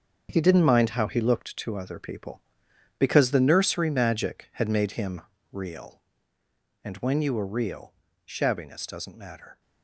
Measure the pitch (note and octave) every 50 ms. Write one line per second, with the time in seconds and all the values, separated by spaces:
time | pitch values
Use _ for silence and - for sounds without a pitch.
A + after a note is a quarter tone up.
0 | _ _ _ _ _ - - E3+ D3+ F3+ F3+ F#3 E3 C#3+ B2 A#2+ A#2 A2 - B2
1 | A2 G2 - A#2+ A2 A#2+ A#2+ - _ - - - - A#2+ G#2 G2 F#2 F#2 F2 -
2 | - - F#2+ F2+ - - - - _ _ _ _ _ _ _ _ _ _ _ _
3 | C#3 C3 - D3+ C3 B2 C3+ C3 B2+ C3 E3 F#3+ F#3+ - - F3+ E3 D#3+ D3 C3
4 | A#2+ A#2 A#2 A2 G#2+ F2+ - - - _ _ - A#2 G#2+ G#2+ G#2+ G#2 G2+ - -
5 | G#2 F#2+ F#2 E2+ - _ _ _ _ _ - G2 F#2+ F2+ E2 D2 - B1 - _
6 | _ _ _ _ _ _ _ _ _ _ _ _ _ _ _ _ _ G#2+ F#2 -
7 | - B2+ C#3 D3+ D3+ C#3+ B2+ A2 G2+ F#2+ G2+ A#2+ A#2+ F#2+ D#2+ D2 - - _ _
8 | _ _ _ _ _ - - - D3 C3 A2 F#2 D#2+ C#2+ - - - - G2 E2+
9 | - F#2+ F2 A2+ G#2 F2+ E2 - - - - _ _ _ _ _